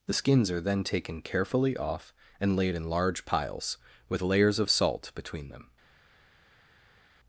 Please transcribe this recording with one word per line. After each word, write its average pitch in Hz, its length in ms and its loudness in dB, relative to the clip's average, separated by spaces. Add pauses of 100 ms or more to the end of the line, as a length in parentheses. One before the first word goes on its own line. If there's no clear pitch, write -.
The 98 60 -2
skins 123 380 4
are 87 120 -2
then 98 220 0
taken - 380 -4
carefully 127 560 0
off, 78 360 -6 (260)
and 98 160 2
laid 92 200 2
in 82 140 -4
large 87 360 0
piles, - 520 -4 (300)
with 78 140 -4
layers 101 380 4
of 104 120 0
salt - 460 0
between 73 340 -10
them. - 220 -18 (1600)